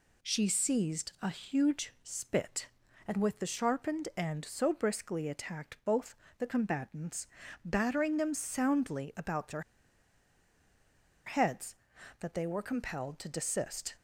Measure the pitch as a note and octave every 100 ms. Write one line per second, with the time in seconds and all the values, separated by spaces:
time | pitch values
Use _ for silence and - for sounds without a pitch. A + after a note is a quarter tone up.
0 | _ _ - - G#3 - - B3+ E3 D#3
1 | - - F#3 - - C4+ C#4+ C#4+ - _
2 | - - - - - - - _ _ -
3 | - G3 G#3 - F#3 - A#3 C4 - D#4
4 | D4+ - E3 D3+ - - C#4 D#4 G#3+ -
5 | - E3+ D3+ C#3+ - D#3+ D3+ - - A3+
6 | - - - _ B3 B3 G#3+ D3+ C3 D3+
7 | E3 - - - - - F3 G3 A#3 C#4+
8 | D#4 D#4 D#4 D4 - - B3+ C#4+ B3+ C#3+
9 | C#3 - F3 D#3 - D#3 - _ _ _
10 | _ _ _ _ _ _ _ _ _ _
11 | _ _ - C#4+ G3+ B2+ - - _ -
12 | - - E3+ F3 E3+ F#3 G3+ B3+ - D3
13 | C3 D#3 D#3 D#3 - D#3 - - - -